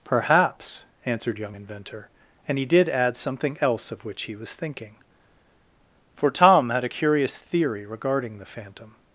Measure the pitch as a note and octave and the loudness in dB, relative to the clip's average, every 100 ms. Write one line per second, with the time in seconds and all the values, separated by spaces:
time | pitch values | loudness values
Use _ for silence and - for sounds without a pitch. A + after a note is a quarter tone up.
0 | - A#2+ A2+ D#3+ F#3 - - - - _ | 0 0 4 4 4 -2 -12 -12 -14 _
1 | - A2+ - G#2 G#2 G2+ G2+ G#2 G2 A2 | -6 -4 -4 -6 -10 -12 -14 -14 -12 -16
2 | - _ _ _ - C3+ C3 E3+ E3+ C3 | -16 _ _ _ -6 -4 4 4 4 2
3 | B2 A#2+ C#3 C3 D3 - C#3 A2+ - G#2 | 0 0 -4 -2 -4 0 0 0 -4 -10
4 | A2 G2 - G#2 A2 - D#3+ C#3 G#2+ - | -10 -10 -10 -10 -10 -8 -10 -10 -16 -20
5 | _ _ _ _ _ _ _ _ _ _ | _ _ _ _ _ _ _ _ _ _
6 | _ - C#3+ - F#3 F3+ A#2+ B2 A#2+ - | _ 0 0 6 8 8 4 -2 -2 -2
7 | D#3 D3+ C3+ - - F3 D3+ G#2 G#2 A2 | 0 2 0 -4 -4 0 0 -2 -8 -6
8 | C3+ C3+ A#2+ G#2 F#2+ - G#2 - A2 _ | -2 -2 -4 -12 -16 -16 -16 -18 -20 _
9 | _ | _